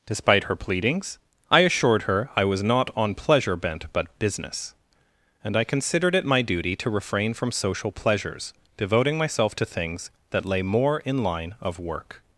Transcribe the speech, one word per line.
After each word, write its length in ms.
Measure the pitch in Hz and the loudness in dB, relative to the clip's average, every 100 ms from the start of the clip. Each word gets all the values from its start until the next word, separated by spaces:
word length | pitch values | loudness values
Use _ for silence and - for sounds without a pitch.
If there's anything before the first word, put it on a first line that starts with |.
Despite 400 | - 110 - 101 | -6 0 4 4
her 100 | - | 4
pleadings 640 | 92 - 92 113 180 - - _ _ _ | -6 -2 0 0 -2 -6 -16 _ _ _
I 120 | 156 | 4
assured 420 | 180 - 131 107 | 6 4 4 4
her 260 | - 98 117 | 4 0 0
I 100 | - | 0
was 180 | 98 95 | 2 2
not 260 | 104 123 127 | 2 2 0
on 180 | - 107 | -2 -2
pleasure 400 | 98 - 147 107 | -2 2 2 2
bent, 300 | 87 87 80 - | -4 -4 -6 -4
but 260 | 87 82 _ | -4 -4 _
business, 540 | 104 - - - - _ _ _ _ _ _ _ | -4 -2 -10 -10 -14 _ _ _ _ _ _ _
and 140 | - 107 | 0 0
I 80 | |
considered 500 | 117 139 - 170 180 | 2 -2 0 0 2
it 100 | 185 | 0
my 180 | 139 131 | 2 0
duty 340 | 117 90 87 98 | 2 -2 -2 -4
to 140 | 123 | -2
refrain 420 | 104 - 101 110 | -2 -2 -2 -2
from 180 | 117 123 | -2 -4
social 400 | - 101 92 107 | -2 -2 -2 -6
pleasures, 640 | - 113 104 - 71 - _ _ - | -2 0 0 -2 -10 -14 _ _ -8
devoting 400 | 104 113 131 156 | 2 2 2 0
myself 380 | 156 - 107 - | -2 0 0 0
to 80 | |
things 460 | 113 - 82 85 - _ _ | -4 -2 -6 -6 -12 _ _
that 140 | 101 | -4
lay 180 | 92 95 | 0 -2
more 380 | 95 110 139 151 | 0 2 2 0
in 220 | 131 135 | -2 -2
line 320 | 98 82 85 104 | 0 -2 -6 -6
of 180 | 95 87 | -8 -6
work. 440 | 85 78 - - _ | -8 -8 -10 -20 _